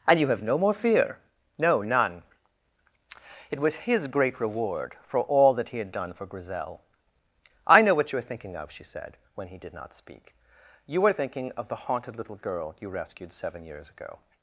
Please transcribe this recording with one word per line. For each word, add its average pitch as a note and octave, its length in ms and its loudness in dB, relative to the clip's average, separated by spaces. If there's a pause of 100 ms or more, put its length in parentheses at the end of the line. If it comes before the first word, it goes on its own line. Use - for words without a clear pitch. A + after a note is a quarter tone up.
"And D#3+ 120 8
you C#3+ 100 2
have A2 120 0
no A2 160 0
more G3 160 2
fear?" A3 460 2 (400)
"No, D3 240 4
none." G#2 400 2 (1300)
It C#3 80 -6
was D3+ 260 0
his A3 220 0
great C3 320 2
reward G#2 640 -4
for - 160 -2
all C#3 340 6
that A#2 160 -4
he B2 80 -8
had G2+ 140 -6
done F#2 220 -6
for G2 120 -10
Grizel. F2+ 560 -10 (880)
"I G#3+ 160 10
know G3+ 100 4
what D3 180 0
you C3+ 60 -2
are A#2+ 100 -4
thinking G#2+ 280 -12
of," D2+ 160 -10
she - 120 -18
said, - 340 -14 (180)
when - 140 -10
he F#2 100 -16
did F2 160 -12
not C#2+ 180 -14
speak. - 420 -20 (520)
"You F3+ 180 0
are G#3 80 4
thinking C3 460 -4
of A2+ 100 -8
the - 220 -8
haunted B2 260 -2
little A2 220 -10
girl E2+ 420 -6
you G#2 100 -8
rescued F2 440 -8
seven E2+ 320 -8
years D2 240 -14
ago." - 300 -16 (240)